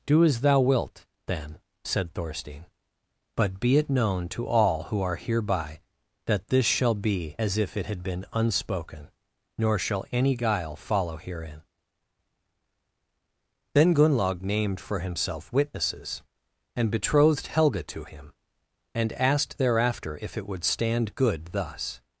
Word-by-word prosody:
"Do 155 +3 +6
as 140 -8 +4
thou 140 -1 +6
wilt, 130 -1 +1 0.2
then," 75 0 -6 0.2
said 85 -3 -2
Thorstein; 80 -1 -7 0.7
"but 95 -4 0
be 125 +5 +4
it 150 0 +2
known 100 -10 0
to 95 +6 -5
all 105 -9 +3
who 105 +2 -3
are 90 -2 -1
hereby 95 -8 -2 0.5
that 105 -5 0
this 130 -1 +3
shall 120 -2 +3
be 100 -7 -2
as 105 -3 -1
if 105 -1 -1
it 95 - -2
had 105 -4 -6
been 90 0 -5
unspoken, 95 -9 -2 0.5
nor 110 -1 +2
shall 95 +1 -2
any 130 +2 +2
guile 105 -10 -1
follow 85 -1 -2
herein." 80 -2 -10 2.1
Then 160 +5 +7
Gunnlaug 125 - +3
named 100 -1 -1
for 100 +1 -4
himself 90 +4 -4
witnesses, 145 +2 -1 0.5
and 115 -3 0
betrothed 145 +6 +4
Helga 145 - +2
to - - -9
him, - - -17 0.6
and 115 -1 -1
asked 140 +3 +1
thereafter 120 - +1
if - - -8
it 105 -3 -6
would 95 -4 -7
stand 115 0 +1
good 100 - 0
thus. 85 -9 -5
105 Hz, 140 wpm, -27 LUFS, 90-120 Hz, 2.1 s, Then